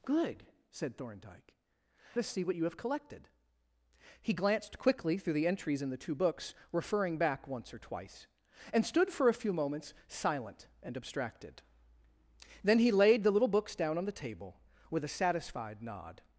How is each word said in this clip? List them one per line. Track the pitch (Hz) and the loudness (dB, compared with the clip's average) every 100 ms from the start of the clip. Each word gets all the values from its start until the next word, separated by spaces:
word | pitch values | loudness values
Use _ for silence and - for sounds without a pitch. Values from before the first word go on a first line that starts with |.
"Good!" | - 302 254 107 - _ _ | 2 0 0 -4 -16 _ _
said | - 139 110 | -6 -6 -6
Thorndyke. | 123 104 104 90 _ _ _ _ _ _ - 240 | -10 -10 -16 -20 _ _ _ _ _ _ -8 -6
"Us | 220 | -4
see | 196 | -4
what | 175 180 | -2 0
you | |
have | 165 - | -2 -2
collected." | 233 285 - 82 - _ _ _ _ _ _ _ - - | -4 -4 -6 -18 -18 _ _ _ _ _ _ _ -20 -8
He | - | -4
glanced | 170 196 214 - - | 0 2 2 -2 2
quickly | 254 254 160 190 | 2 2 0 0
through | 180 | 0
the | 151 165 | 2 2
entries | 190 - 143 | 0 -2 -2
in | 139 | -2
the | 127 | -6
two | - 143 | -6 0
books, | 180 - - - - | 0 0 -12 -14 -4
referring | 170 - 208 185 160 | -4 0 0 0 2
back | 160 131 139 | 0 0 -6
once | 127 - | -8 -8
or | 117 | -16
twice, | - 95 98 - - _ _ - - | -10 -10 -10 -18 -20 _ _ -20 -2
and | 226 - | 0 2
stood | 320 381 | 2 2
for | - 254 | 4 4
a | |
few | 226 214 | 4 -2
moments | 170 143 147 - - _ | 0 -2 -4 -10 -20 _
silent | - 180 143 107 - - _ | -2 -2 -2 -6 -14 -20 _
and | - 123 | -10 -10
abstracted. | - 143 117 - 90 - _ _ _ _ _ _ _ _ - - | -8 -6 -6 -8 -16 -18 _ _ _ _ _ _ _ _ -20 -4
Then | 185 226 | 4 6
he | 240 | 6
laid | 196 202 233 | 8 8 8
the | 208 | 6
little | 202 240 | 4 4
books | 202 208 - | 2 0 -2
down | 160 160 | 0 0
on | 196 | -4
the | |
table | - 127 92 95 - _ _ - | -6 -10 -8 -14 -16 _ _ -4
with | 160 | -4
a | 143 | -2
satisfied | - 180 170 - 127 110 107 | 0 0 0 -4 -8 -10 -10
nod. | 117 98 82 - _ | -10 -10 -12 -16 _